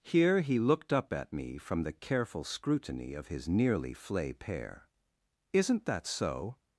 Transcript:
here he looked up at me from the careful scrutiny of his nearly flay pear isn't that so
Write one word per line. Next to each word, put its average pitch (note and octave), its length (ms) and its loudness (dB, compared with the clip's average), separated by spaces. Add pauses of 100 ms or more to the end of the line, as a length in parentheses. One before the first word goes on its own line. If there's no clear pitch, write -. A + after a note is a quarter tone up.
here F3+ 380 4
he C#3 180 2
looked C#3 320 2
up C#3 220 0
at C#2 180 -4
me C2 260 -6
from E2+ 260 -2
the D#2 100 -2
careful A#2+ 500 -2
scrutiny C#2 680 -4
of D2 140 -8
his C#2 200 -6
nearly F#2 460 2
flay D#2+ 400 -4
pear A#1+ 540 -10 (640)
isn't G3+ 340 2
that G2 200 -2
so E2+ 500 -4 (220)